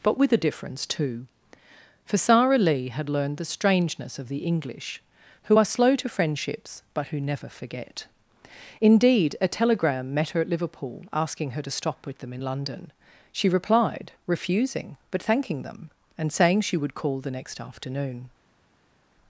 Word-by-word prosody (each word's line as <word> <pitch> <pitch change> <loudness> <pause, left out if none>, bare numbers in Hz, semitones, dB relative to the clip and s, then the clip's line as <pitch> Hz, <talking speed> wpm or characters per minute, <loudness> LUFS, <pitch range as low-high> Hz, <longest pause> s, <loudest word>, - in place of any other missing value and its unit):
But 210 - +3
with 275 -2 +4
a - - +7
difference 150 -5 -3
too. 130 -4 -4 0.8
For 205 - 0
Sara 240 +6 +6
Lee 150 - +2
had 145 +4 -6
learned 145 0 -1
the 170 - -6
strangeness 180 -1 0
of 135 -3 -9
the 140 +2 -5
English, 160 -7 -4 0.4
who 215 0 +6
are 220 - +8
slow 245 +6 +4
to 250 -1 -4
friendships 160 - -3
but 150 -2 -3
who 150 -3 -5
never 140 -1 -5
forget. - - -11 0.7
Indeed 220 - +6
a 185 - +3
telegram 160 - +1
met 155 +1 0
her 170 - 0
at 165 - -1
Liverpool 165 -7 -5
asking 155 -2 -2
her 150 +3 -6
to 140 - -9
stop 160 +1 -4
with 135 0 -10
them 125 -2 -11
in 130 +1 -9
London. 140 +5 -6 0.4
She 195 - +1
replied, 210 +5 +2
refusing, 180 - -1
but 185 -1 -3
thanking 220 - 0
them, 165 -5 -14 0.3
and 155 -2 -2
saying 180 +5 +5
she 190 -3 -1
would 145 -4 -4
call 140 -3 -3
the 135 +1 -7
next 130 0 -9
afternoon. 130 0 -8
160 Hz, 165 wpm, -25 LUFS, 140-200 Hz, 0.8 s, are